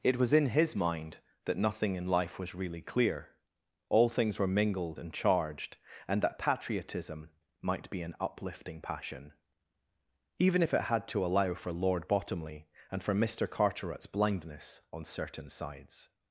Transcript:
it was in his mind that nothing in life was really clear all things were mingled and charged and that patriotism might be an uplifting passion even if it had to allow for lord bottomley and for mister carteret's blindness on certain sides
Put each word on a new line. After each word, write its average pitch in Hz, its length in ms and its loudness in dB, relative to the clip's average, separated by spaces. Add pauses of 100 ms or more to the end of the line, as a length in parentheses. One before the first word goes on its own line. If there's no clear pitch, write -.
it 123 140 4
was 123 160 6
in 151 140 6
his 147 280 2
mind 82 440 0 (260)
that - 120 0
nothing 104 380 0
in 90 120 -4
life 90 320 0
was 92 160 -6
really 87 260 -6
clear 98 480 0 (580)
all 117 220 6
things 113 300 0
were 98 80 4
mingled 95 520 0
and 80 160 -8
charged 85 640 0 (300)
and 98 140 0
that - 180 0
patriotism 90 920 -2 (300)
might 92 300 -2
be 92 100 -4
an 82 200 -6
uplifting 87 600 -6
passion 73 520 -8 (1080)
even 180 220 6
if 165 100 4
it 117 120 2
had 113 260 0
to 98 160 0
allow 92 300 2
for 87 180 -6
lord 90 340 2
bottomley 82 600 -2 (240)
and - 120 -6
for 101 120 2
mister 107 320 2
carteret's 95 580 0
blindness 90 760 -2 (100)
on 80 100 -8
certain 76 460 -4
sides 71 640 -6 (200)